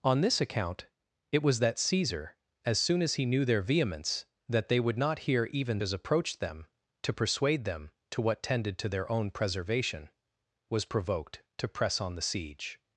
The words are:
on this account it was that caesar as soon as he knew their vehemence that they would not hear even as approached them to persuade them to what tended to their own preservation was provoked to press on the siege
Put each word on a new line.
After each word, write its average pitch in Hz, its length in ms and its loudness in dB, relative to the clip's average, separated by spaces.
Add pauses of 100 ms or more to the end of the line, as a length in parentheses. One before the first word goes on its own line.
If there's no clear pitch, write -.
on 135 180 4
this 226 200 2
account 95 460 -2 (440)
it 147 120 2
was 135 160 4
that 117 200 2
caesar 98 560 0 (300)
as 113 140 2
soon 175 220 2
as 160 140 0
he 135 100 0
knew 127 200 2
their 113 160 4
vehemence 101 640 0 (240)
that 113 180 2
they 123 120 4
would 117 180 2
not 151 220 0
hear 123 320 2
even 123 300 0
as 95 100 -2
approached 151 480 0
them 80 260 -6 (360)
to - 100 -2
persuade 139 520 0
them 80 260 -6 (220)
to 123 100 -2
what 113 200 2
tended 107 360 -2
to 110 100 -4
their 95 240 -2
own 110 180 0
preservation 95 800 -2 (600)
was 110 160 0
provoked 90 580 -2 (160)
to - 80 -2
press - 340 -2
on 90 140 -4
the 82 60 -8
siege - 580 -8 (180)